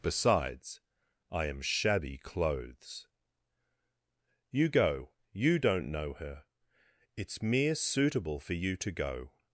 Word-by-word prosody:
Besides, - - +1 0.5
I 80 - -2
am 70 -2 -6
shabby 75 -2 +1
clothes.... 60 -1 -5 1.4
You 155 +5 +3
go, 145 - +2 0.2
you 155 - +3
don't 90 - +1
know 75 -2 -5
her.... 70 +2 -12 0.7
It's - - -7
mere 130 +8 +3
suitable 135 - +1
for 85 - -6
you 95 +2 -2
to - - -4
go." 65 - -6
90 Hz, 115 wpm, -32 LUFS, -, 1.4 s, You